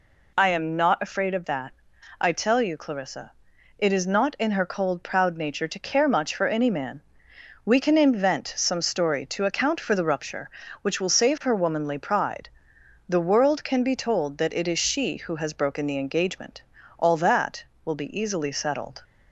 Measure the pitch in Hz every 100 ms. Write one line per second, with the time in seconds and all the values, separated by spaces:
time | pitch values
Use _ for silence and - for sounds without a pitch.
0 | _ _ _ - 190 170 160 165 170 -
1 | 208 - 190 185 175 135 131 _ _ _
2 | - - 180 160 214 240 220 151 - 143
3 | 131 135 113 _ _ _ _ - 208 190
4 | 180 202 277 - 220 196 180 - 190 180
5 | - 190 185 165 151 139 160 - - 269
6 | 302 170 156 - 196 226 247 170 127 135
7 | _ _ - - - - - 262 294 311
8 | 285 220 190 147 - - - 175 170 -
9 | 165 139 131 - 196 - 269 330 - 196
10 | 160 139 - - - - - - 202 -
11 | 185 - 240 302 254 214 170 156 147 143
12 | - 202 143 - - _ _ _ - -
13 | - 175 170 214 277 302 - 254 247 254
14 | - 214 147 143 160 165 170 165 - 285
15 | 226 - - 160 156 151 143 143 147 139
16 | 135 160 185 - - - _ - - -
17 | 170 165 175 233 127 - - _ - 147
18 | 143 190 214 185 143 139 151 127 110 131
19 | - _ _